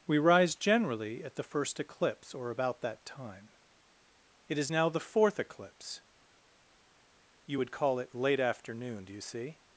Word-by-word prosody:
We 150 Hz, -, +4 dB
rise 170 Hz, +1 st, +7 dB
generally 130 Hz, -, +1 dB
at -, -, -12 dB
the -, -, -5 dB
first -, -, -3 dB
eclipse -, -, -3 dB
or 120 Hz, -1 st, -7 dB
about 125 Hz, +1 st, -2 dB
that 110 Hz, -, -6 dB
time. 105 Hz, -6 st, -14 dB, 1.0 s
It 155 Hz, -, -3 dB
is 150 Hz, +1 st, 0 dB
now 160 Hz, +1 st, +4 dB
the 165 Hz, 0 st, -2 dB
fourth 215 Hz, +3 st, +3 dB
eclipse; -, -, -9 dB, 1.4 s
you 140 Hz, -2 st, -3 dB
would 130 Hz, -, -2 dB
call 135 Hz, -4 st, +1 dB
it 125 Hz, 0 st, -9 dB
late 135 Hz, +2 st, +2 dB
afternoon. 115 Hz, -3 st, -3 dB
Do 100 Hz, -, -17 dB
you 100 Hz, 0 st, -13 dB
see?" 125 Hz, +9 st, -9 dB
130 Hz, 160 wpm, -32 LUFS, 120-160 Hz, 1.4 s, rise